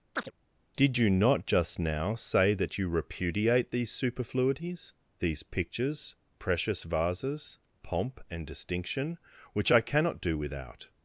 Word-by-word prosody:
Did 135 -2 +4
you 115 -3 +5
not 105 +8 +4
just 85 0 +2
now 80 +6 -1
say 100 -3 +4
that 100 - -2
you 95 -3 -1
repudiate 105 +8 +1
these 120 -2 0
superfluities, 130 +7 -1 0.3
these 80 -4 0
pictures, 145 +4 -3 0.2
precious - - 0
vases, 90 - -2 0.2
pomp 130 +2 -3
and 85 -2 -6
distinction, 135 - -4 0.4
which 105 - +3
I 120 - +9
cannot 150 +8 +1
do 80 -3 -1
without? 70 -4 -7
110 Hz, 125 wpm, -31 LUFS, 85-135 Hz, 0.4 s, I